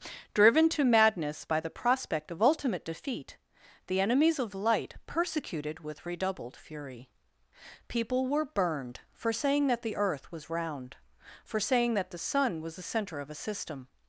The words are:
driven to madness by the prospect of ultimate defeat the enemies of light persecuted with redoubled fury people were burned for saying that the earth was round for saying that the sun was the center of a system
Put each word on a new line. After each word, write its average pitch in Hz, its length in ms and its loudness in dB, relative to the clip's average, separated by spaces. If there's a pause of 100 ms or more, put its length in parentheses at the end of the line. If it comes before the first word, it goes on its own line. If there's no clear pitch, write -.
(320)
driven 233 360 8
to 311 140 0
madness 220 600 4
by 160 160 0
the 160 100 -6
prospect - 640 -2
of 165 100 -2
ultimate 254 440 2
defeat 165 500 -8 (520)
the 185 120 0
enemies 277 400 4
of 214 140 -2
light 196 420 0 (100)
persecuted 160 720 -4
with 151 260 -8
redoubled 175 500 -4
fury 135 540 -12 (800)
people 254 360 0
were 285 200 0
burned 147 560 -2 (100)
for 226 220 -2
saying 285 340 2
that 247 140 0
the 226 160 -4
earth 185 340 -2
was 160 160 -10
round 160 480 -4 (480)
for - 160 -4
saying 240 360 2
that 190 160 -2
the 175 60 -8
sun 226 440 -2
was 160 160 -8
the 180 40 -12
center 196 380 -4
of 143 100 -8
a 151 60 -8
system 143 540 -8 (180)